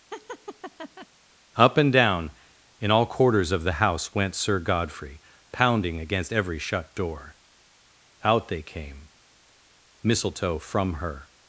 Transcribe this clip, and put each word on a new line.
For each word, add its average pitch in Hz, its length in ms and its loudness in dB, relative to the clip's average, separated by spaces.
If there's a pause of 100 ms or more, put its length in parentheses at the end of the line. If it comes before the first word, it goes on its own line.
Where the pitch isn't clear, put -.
(1600)
Up 120 200 6
and 147 160 4
down 95 400 2 (480)
in 104 100 -2
all 113 160 6
quarters 107 460 2
of 85 100 0
the 85 120 0
house 87 380 0
went 98 220 0
Sir 101 240 -2
Godfrey, 82 640 -4 (320)
pounding 104 480 2
against 92 320 -4
every 90 260 -2
shut - 380 -6
door. 80 400 -8 (880)
Out 110 240 4
they 80 140 -6
came. 71 460 -14 (920)
Mistletoe 98 560 0
from 95 360 -2
her 73 340 -8 (200)